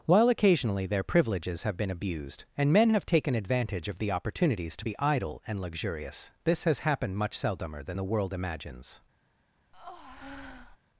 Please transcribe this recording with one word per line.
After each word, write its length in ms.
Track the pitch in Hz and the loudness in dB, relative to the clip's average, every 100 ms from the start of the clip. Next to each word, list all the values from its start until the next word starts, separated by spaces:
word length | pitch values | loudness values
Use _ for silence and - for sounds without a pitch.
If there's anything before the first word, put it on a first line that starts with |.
| - | 6
While 220 | 190 240 | 6 6
occasionally 580 | 240 202 170 113 98 92 | 6 6 6 4 0 0
their 160 | 101 | 0
privileges 600 | - 170 120 95 87 87 | 4 2 4 0 -2 -2
have 140 | 110 90 | -2 -2
been 140 | 101 | -2
abused, 540 | 87 98 82 69 - - - | -2 -2 -2 -6 -10 -12 0
and 160 | 143 | 4
men 160 | 175 226 | 6 6
have 160 | 220 | 4
taken 300 | - 165 - | 4 2 4
advantage 520 | 120 95 123 117 92 82 | -2 0 0 0 -4 -6
of 120 | 92 | -4
the 120 | 104 | -2
opportunities 640 | 90 110 - 170 98 82 - | -2 -4 0 2 2 -4 -4
to 80 | |
be 140 | 113 101 | -6 -2
idle 460 | 147 143 87 67 | 0 0 -2 -6
and 140 | - 101 | -6 -4
luxurious, 720 | 90 85 104 80 71 - - _ | -4 -4 -4 -4 -6 -8 -10 _
this 180 | - 170 | -2 2
has 180 | 170 139 | 2 2
happened 360 | 156 143 113 98 | 0 0 -2 -2
much 200 | 104 | -2
seldomer 500 | - 117 90 80 76 | 0 -2 -2 -6 -8
than 140 | 73 90 | -6 -4
the 80 | |
world 300 | 95 107 98 | 0 0 0
imagines. 680 | 90 90 80 - 64 - - _ _ _ _ _ _ _ - - 349 277 247 269 277 269 254 247 - _ | -2 -4 -6 -10 -10 -12 -14 _ _ _ _ _ _ _ -20 -18 -16 -18 -16 -14 -14 -14 -16 -20 -20 _